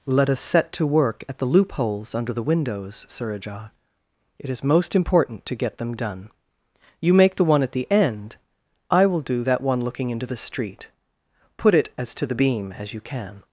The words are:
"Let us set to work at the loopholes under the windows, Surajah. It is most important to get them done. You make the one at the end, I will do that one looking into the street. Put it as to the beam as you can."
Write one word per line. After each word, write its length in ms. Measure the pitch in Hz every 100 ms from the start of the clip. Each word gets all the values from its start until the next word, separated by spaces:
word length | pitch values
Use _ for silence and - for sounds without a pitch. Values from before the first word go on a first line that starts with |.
| -
"Let 240 | 135 139
us 80 | 135
set 320 | - 175 -
to 140 | - 151
work 360 | 151 127 - -
at 80 | 139
the 80 |
loopholes 680 | 127 170 196 - 117 104 110
under 180 | 117 120
the 80 | 113
windows, 640 | 117 165 135 101 98 104 -
Surajah. 640 | - 117 104 104 101 107 _ _ _ _ _ _ _
It 100 | 131
is 140 | 127
most 320 | 135 160 175
important 500 | 196 175 180 139 110
to 100 | -
get 220 | 120 120 -
them 160 | 117
done. 380 | 113 113 95 104 _ _ _ _ _ _ _
You 140 | 165
make 220 | 185 190
the 100 | -
one 160 | 165 151
at 120 | 131
the 160 | 127 -
end, 460 | 208 151 107 107 - _ _ _ _ _
I 160 | 175
will 160 | 196 175
do 220 | 135 123
that 180 | 120 127
one 200 | 135 127
looking 280 | 120 - 123
into 160 | 117
the 120 | 120 123
street. 520 | - - 107 98 - _ _ _ _ _ _
Put 200 | - 214
it 180 | 180 - -
as 160 | 123
to 100 | -
the 100 | 135
beam 380 | 127 135 117 98
as 200 | 92 104
you 80 | 110
can." 420 | - 135 95 101 _